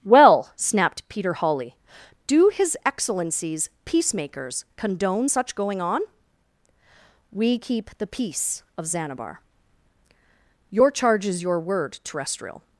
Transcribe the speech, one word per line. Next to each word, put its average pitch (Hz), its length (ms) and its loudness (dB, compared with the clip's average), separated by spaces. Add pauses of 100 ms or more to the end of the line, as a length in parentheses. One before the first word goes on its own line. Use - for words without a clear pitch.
"Well," 214 520 8
snapped - 540 -2
Peter 185 240 -4
Hawley, 143 420 -2 (500)
"do 330 240 6
His 392 260 0 (100)
Excellency's 165 840 -4 (160)
Peacemakers - 800 -4 (100)
condone 196 540 -2
such 262 280 -4
going 202 260 -4
on?" 190 200 -2 (1300)
"We 233 280 0
keep 233 400 -6
the 214 80 -6
Peace - 580 -8 (140)
of 160 80 -10
Xanabar. 139 520 -8 (1300)
Your 254 220 4
charge 220 340 2
is 180 160 -4
your 175 180 -2
word, 165 440 -4
Terrestrial." - 580 -10 (180)